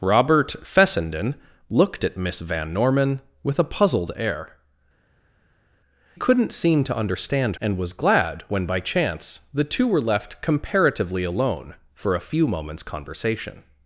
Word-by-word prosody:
Robert 140 +10 +4
Fessenden 120 - +3 0.3
looked - - +2
at - - -2
Miss 90 -1 -2
Van 80 -1 -5
Norman 135 +5 +2 0.2
with 140 +2 -2
a - - +6
puzzled 150 - +1
air. - - -5 1.6
Couldn't 250 -2 +3
seem 160 -4 +4
to 125 -3 -3
understand 105 +2 -1
and 100 -4 -1
was 90 0 -4
glad - - +2
when 100 -3 -2
by 90 +1 -1
chance 90 - -1
the 150 +1 +1
two 250 - +1
were 180 -9 +2
left 110 -3 -2
comparatively 145 - +1
alone 90 - -3 0.2
for - - -1
a - - -2
few 160 0 0
moments' 80 -4 -5
conversation. 90 +10 -5
110 Hz, 140 wpm, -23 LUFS, 90-145 Hz, 1.6 s, a